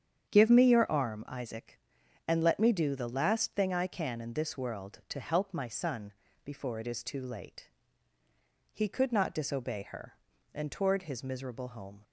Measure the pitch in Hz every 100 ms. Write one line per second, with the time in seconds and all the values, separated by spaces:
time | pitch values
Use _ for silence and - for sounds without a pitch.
0 | _ _ _ 202 220 240 254 233 - 151
1 | 120 107 - 127 120 113 - _ _ _
2 | _ _ - 165 165 - 190 185 147 131
3 | 120 127 160 220 - - 190 180 180 -
4 | 147 117 117 123 160 - 127 104 98 -
5 | _ 135 110 170 196 165 120 - 170 120
6 | 104 _ _ _ - 143 135 113 113 120
7 | - 139 127 107 90 - - _ _ _
8 | _ _ _ _ _ _ _ - 214 -
9 | 262 226 165 - 147 139 123 107 - -
10 | - _ _ _ _ - 151 - 196 190
11 | 151 127 131 131 131 117 127 113 98 101
12 | 104